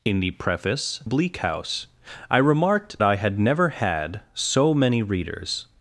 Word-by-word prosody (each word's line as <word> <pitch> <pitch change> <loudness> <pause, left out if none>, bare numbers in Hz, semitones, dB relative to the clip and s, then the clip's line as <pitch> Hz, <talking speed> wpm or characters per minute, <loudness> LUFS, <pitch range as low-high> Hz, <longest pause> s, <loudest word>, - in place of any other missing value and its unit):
In 100 -4 +1
the 95 -1 -1
Preface - - -3
Bleak 155 +10 -1
House - - -4 0.4
I - - +4
remarked 175 - +3
I 100 -1 +5
had 100 0 -2
never 145 +12 +3
had 105 - -3
so 150 +4 +3
many 125 -5 +3
readers. 95 -5 -5
120 Hz, 145 wpm, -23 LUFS, 100-150 Hz, 0.4 s, I